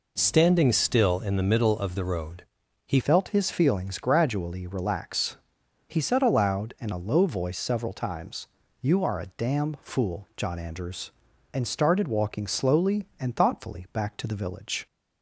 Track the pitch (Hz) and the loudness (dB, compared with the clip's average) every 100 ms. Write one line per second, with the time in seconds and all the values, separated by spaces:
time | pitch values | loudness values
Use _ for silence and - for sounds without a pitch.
0 | _ - - 156 170 175 139 - - 120 | _ -2 2 4 6 6 4 4 2 4
1 | 98 90 101 98 95 113 113 101 98 90 | 4 2 0 2 2 4 4 2 -2 -2
2 | 90 87 80 87 - _ _ _ _ 135 | -2 -4 -4 -12 -20 _ _ _ _ 0
3 | - 175 185 202 190 - 156 98 95 95 | 4 2 4 -2 -2 2 2 2 -4 -6
4 | 123 151 151 107 87 92 90 92 95 90 | 0 2 2 0 -4 -6 -6 -4 -2 -4
5 | - - - - _ _ _ _ _ 165 | -6 -6 -6 -8 _ _ _ _ _ -4
6 | - 254 254 127 101 98 113 - 110 90 | 0 2 4 4 2 0 -4 -8 -6 -4
7 | 92 147 190 104 90 92 - 120 117 - | 0 2 2 0 -4 -4 -4 -2 -4 -6
8 | 107 82 82 - - _ _ _ 127 190 | -6 -6 -10 -14 -16 _ _ _ 0 2
9 | 165 90 92 - 120 143 151 147 - - | 0 -2 -6 -4 -2 0 -2 -6 -6 -2
10 | 104 87 - - 95 85 82 82 87 90 | 0 -2 -10 -6 -4 -4 -6 -6 -8 -8
11 | - _ _ _ _ 135 120 - 151 190 | -14 _ _ _ _ -4 -4 0 2 2
12 | 165 107 104 - 101 - 131 151 190 208 | 0 0 0 -2 -6 -2 2 4 2 -2
13 | - _ 127 - 202 - - 90 90 110 | -6 _ -6 2 0 0 -10 -10 -6 -4
14 | 104 - 110 104 95 92 107 - - _ | -4 -4 -6 -4 -4 -6 -8 -10 -10 _
15 | _ _ | _ _